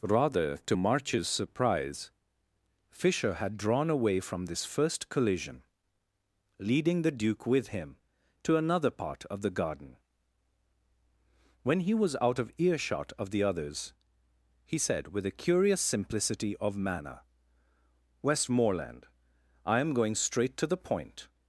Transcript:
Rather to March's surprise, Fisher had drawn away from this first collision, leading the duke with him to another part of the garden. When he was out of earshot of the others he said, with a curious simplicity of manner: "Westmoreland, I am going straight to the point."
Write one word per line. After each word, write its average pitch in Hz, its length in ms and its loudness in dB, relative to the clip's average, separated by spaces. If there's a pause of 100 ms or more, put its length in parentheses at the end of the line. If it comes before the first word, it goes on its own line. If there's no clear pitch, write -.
Rather 104 640 2
to - 100 2
March's 104 540 0
surprise, 87 800 -2 (800)
Fisher 147 440 0
had 101 240 -4
drawn 120 320 2
away 110 320 2
from 90 240 -6
this 87 180 -6
first - 460 -2
collision, 82 520 -2 (960)
leading 151 440 2
the 160 100 2
duke 110 340 0
with 123 220 2
him 76 300 -8 (460)
to 160 120 4
another 160 340 2
part 76 360 -6
of 101 160 -8
the 104 80 0
garden. 73 480 -4 (1700)
When 165 180 2
he 190 120 2
was 196 280 2
out 120 180 2
of 113 180 -4
earshot 151 600 0
of 98 120 -6
the 101 140 2
others 80 500 -4 (720)
he 160 120 -4
said, 80 300 -2
with 95 180 -4
a 98 60 0
curious 185 500 2
simplicity 104 760 -2
of 101 200 -2
manner: 82 440 -4 (1000)
"Westmoreland, 110 880 2 (580)
I 113 140 4
am 151 140 0
going 110 220 2
straight - 420 0
to 156 100 0
the 180 100 0
point." - 500 -6 (200)